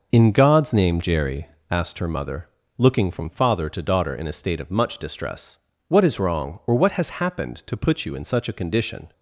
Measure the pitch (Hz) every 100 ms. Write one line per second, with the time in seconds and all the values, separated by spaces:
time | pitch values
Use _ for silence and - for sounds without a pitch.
0 | _ 117 113 104 139 156 143 110 92 85
1 | 85 82 69 69 - _ _ 87 82 -
2 | 85 73 71 69 - _ _ - 127 127
3 | 101 - 80 - 127 95 78 - 78 92
4 | 78 62 78 - 101 82 78 98 117 -
5 | 76 - 64 50 - - _ _ _ 190
6 | 180 120 92 80 69 87 - 120 190 -
7 | 170 - 180 - 64 60 - 101 - 156
8 | - 67 71 120 - - 87 110 - 90
9 | 85 _